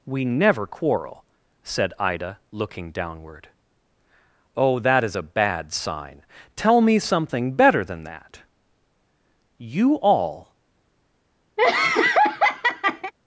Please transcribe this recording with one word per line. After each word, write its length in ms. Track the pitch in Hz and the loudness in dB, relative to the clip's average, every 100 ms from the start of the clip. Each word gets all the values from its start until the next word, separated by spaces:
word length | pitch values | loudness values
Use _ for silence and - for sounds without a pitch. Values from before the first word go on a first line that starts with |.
'We 220 | - 135 | -6 -4
never 400 | 127 123 208 131 | -2 2 2 0
quarrel,' 600 | 101 - 160 107 67 - _ _ _ _ | -6 -4 0 0 -2 -16 _ _ _ _
said 300 | - - 95 - | -8 -2 -2 0
Ida, 420 | 95 87 87 98 _ | -2 -2 -8 -12 _
looking 400 | 107 104 - 85 | -8 -8 -6 -8
downward. 580 | 87 85 80 80 78 - _ _ _ _ _ _ _ _ _ _ | -6 -6 -8 -16 -20 -20 _ _ _ _ _ _ _ _ _ _
'Oh, 240 | - 135 127 | 0 2 2
that 240 | 123 131 | 2 2
is 140 | 113 92 | 2 -4
a 80 | |
bad 500 | 80 - 104 87 78 | -4 0 0 0 -8
sign. 500 | - - 76 71 71 _ - - - | -8 -6 -8 -10 -18 _ -20 -20 -2
Tell 260 | 214 240 | 2 4
me 180 | 220 214 | 4 2
something 560 | - 175 156 123 127 131 | 0 -2 -2 -4 -2 4
better 280 | 269 160 | 4 4
than 200 | 95 85 | -4 -10
that.' 400 | 80 80 - - _ _ _ _ _ _ _ _ _ _ _ _ | -12 -16 -20 -20 _ _ _ _ _ _ _ _ _ _ _ _
'You 380 | 117 147 254 302 | -8 0 2 4
all 580 | 202 151 85 73 - _ _ _ _ _ _ _ _ _ _ - 508 - 719 - - - 831 - - - 339 - 392 - 392 _ | 4 4 2 -6 -16 _ _ _ _ _ _ _ _ _ _ 0 2 2 0 2 2 4 2 2 0 0 -4 -2 -4 -4 -12 _